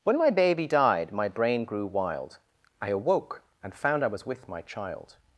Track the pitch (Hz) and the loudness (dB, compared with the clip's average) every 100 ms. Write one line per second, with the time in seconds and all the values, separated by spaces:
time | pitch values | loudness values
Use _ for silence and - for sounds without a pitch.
0 | - 285 311 190 180 165 156 147 131 90 | 2 4 4 4 4 2 2 4 6 4
1 | 82 104 104 110 117 120 113 104 101 98 | -2 -2 -4 0 0 0 -2 -6 -4 -2
2 | 92 73 65 - _ _ _ _ 104 98 | -2 -4 -10 -16 _ _ _ _ -4 -2
3 | 135 185 - - _ _ 98 - 143 147 | 0 -2 -2 -16 _ _ -16 -4 -2 0
4 | 127 101 123 135 - 85 - - 98 80 | -2 -4 -8 -10 -10 -14 -12 -10 -10 -10
5 | 50 - _ | -14 -20 _